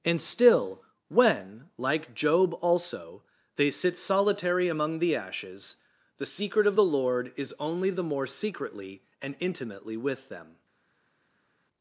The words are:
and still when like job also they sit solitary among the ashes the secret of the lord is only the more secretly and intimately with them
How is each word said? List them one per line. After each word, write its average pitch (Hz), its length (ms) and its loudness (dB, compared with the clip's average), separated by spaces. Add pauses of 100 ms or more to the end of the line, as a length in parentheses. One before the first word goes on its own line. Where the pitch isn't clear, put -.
and 170 180 0
still 143 600 6 (280)
when 139 560 2 (120)
like 135 360 -2
job 165 460 2
also 104 640 -2 (320)
they 147 140 2
sit 180 280 0
solitary 190 680 0
among 160 320 -2
the 165 160 0
ashes 95 600 -6 (420)
the 139 80 -6
secret 208 420 0
of 196 100 2
the 208 80 6
lord 127 520 0
is 135 240 -6
only 175 300 -2
the 180 140 -4
more 139 240 -2
secretly 107 760 -6 (200)
and 139 180 -6
intimately 113 580 -6
with 131 320 -6
them 82 300 -16 (1200)